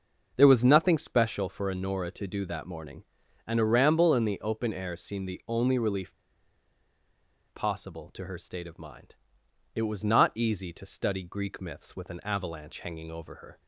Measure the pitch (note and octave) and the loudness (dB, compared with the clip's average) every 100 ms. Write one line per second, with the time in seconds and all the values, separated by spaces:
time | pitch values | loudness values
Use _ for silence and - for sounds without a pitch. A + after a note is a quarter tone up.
0 | _ _ _ - C#3 B2 B2 D3+ - D#3+ | _ _ _ 6 8 8 8 6 6 0
1 | - A#2+ A2+ - F#2 - G2 F#2 F#2+ F#2+ | 2 2 2 0 -4 -2 -2 -2 -2 -2
2 | F2+ - G2+ G2+ F2+ E2 D#2+ E2 D2+ C#2 | -4 -6 -6 -4 -4 -6 -6 -8 -10 -14
3 | - _ _ _ - A#2 A2 A#2 C#3+ D#3+ | -18 _ _ _ -2 2 4 6 6 6
4 | E3+ C3 A2 G2+ G2+ - A#2 F2+ F#2 F2 | 6 4 2 0 -4 -2 -2 -2 -6 -6
5 | - G2+ F#2+ F2+ - A#2 B2+ B2+ A2+ G2 | -6 -4 -4 -6 -4 0 2 2 0 -2
6 | F#2+ _ _ _ _ _ _ _ _ _ | -6 _ _ _ _ _ _ _ _ _
7 | _ _ _ _ _ - G#2+ F#2+ F#2+ D#2+ | _ _ _ _ _ -4 -4 -2 -8 -12
8 | D#2 - F#2 F2 - F2+ E2+ D#2+ D#2 B1 | -12 -12 -10 -10 -10 -10 -10 -12 -14 -14
9 | - _ _ _ _ _ _ - A2 G#2 | -20 _ _ _ _ _ _ -4 -4 -2
10 | G#2 A#2 D#3+ A2+ A#2 G2 F2+ - - - | 2 4 4 2 -2 0 -6 -10 -14 -4
11 | G#2+ F#2+ F2 G2+ G2+ - F2+ D2 - - | -2 -2 -6 -4 -4 -4 -8 -8 -12 -10
12 | - F2 G#2 G2+ F2+ D#2+ D2+ - F2 E2 | -8 -8 -4 -4 -4 -8 -12 -10 -8 -8
13 | E2 E2 D#2+ D2 - - | -8 -10 -10 -14 -16 -20